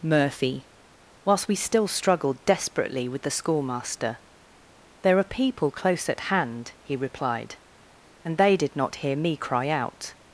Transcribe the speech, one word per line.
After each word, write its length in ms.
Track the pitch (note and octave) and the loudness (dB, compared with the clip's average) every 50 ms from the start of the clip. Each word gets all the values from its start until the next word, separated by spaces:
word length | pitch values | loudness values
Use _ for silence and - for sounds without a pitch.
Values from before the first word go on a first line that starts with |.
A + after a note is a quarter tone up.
Murphy, 640 | - D#3+ D#3 D3+ C#3 C#3+ - - C3+ B2+ C3+ C3+ - - - - - - - - - - - - - | 2 4 4 4 4 2 0 -2 -2 -2 -2 -6 -12 -16 -20 -20 -20 -20 -20 -20 -20 -20 -20 -4 2
whilst 240 | G3 G3+ F#3+ - | 2 2 2 2
we 80 | - G3+ | -2 -2
still 320 | - - - - A3+ G#3+ | -2 0 0 2 2 2
struggled 560 | F3+ - - - G3 F3+ D#3 - C#3 C3 - - | 0 -2 0 2 2 2 4 2 -2 -2 0 2
desperately 600 | - F#3+ - - - - - - - - C3 B2 | 2 2 2 0 -4 -2 -2 -2 -2 -2 -4 -4
with 140 | B2 B2+ C3+ | -4 -6 -6
the 100 | - D3 | -6 -4
Schoolmaster. 840 | - - - - D#3+ D3+ C#3 B2+ B2 B2 - - - - B2 A2+ B2 - - - - - - - - - - - - - - - - - | -6 -4 -2 0 0 0 0 -2 -4 -6 -6 -8 -6 -4 -4 -4 -4 -6 -14 -20 -20 -20 -20 -20 -20 -20 -20 -20 -20 -20 -20 -20 -20 0
'There 160 | - F#3+ F#3 F#3+ | 2 4 4 4
are 60 | F#3+ | 2
people 460 | - - - C4 C4 - - D#3 C#3+ | 0 -2 0 0 0 0 0 -2 -2
close 380 | - - - F#3 F3+ - - - | -2 0 0 0 0 0 -2 -4
at 120 | - - | -4 -4
hand,' 520 | - - G3 F#3 D#3 A#2 A#2 A#2 A#2 - - - | -2 -2 0 0 0 -2 -6 -10 -10 -12 -16 -18
he 140 | - - C#3 | -8 -6 -4
replied; 600 | B2 C3+ C3 - - C#3+ B2+ A#2 A2+ A2+ - - - - - - - - - - - - - - - - | -4 -4 -6 -6 -4 -2 -2 -2 -4 -6 -12 -16 -20 -20 -20 -20 -20 -20 -20 -20 -20 -20 -20 -20 -12 -8
'and 140 | E3 D#3+ D#3+ | -6 2 4
they 180 | G3 G3+ G3 | 6 6 6
did 200 | E3+ D#3 C3+ - | 4 2 -2 0
not 200 | C#3+ C3+ - - | -2 -2 -2 -4
hear 200 | - - C#3 C3+ | -4 -4 -2 -2
me 200 | C#3+ D#3+ F3 D#3 | 0 0 -2 -2
cry 320 | - - - C3 B2 B2+ C#3+ | -4 -4 -2 -2 -2 0 0
out.' 460 | D#3 C#3 A#2 - - - - - - - - - | -2 -2 -2 -4 -6 -12 -14 -14 -14 -18 -20 -20